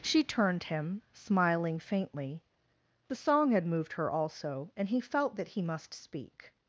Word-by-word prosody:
She 315 -2 +5
turned 190 -10 +2
him, 165 +5 -4
smiling 170 -4 +2
faintly, 160 -6 -4 0.7
the - - -1
song 295 +1 +4
had 190 -6 +4
moved 165 -2 -1
her 155 -3 -1
also, 155 -3 -3
and 200 0 -1
he 250 +4 +1
felt 285 +1 0
that 185 -2 -5
he 190 0 -4
must 160 -2 -6
speak. - - -13
175 Hz, 160 wpm, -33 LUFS, 160-210 Hz, 0.7 s, She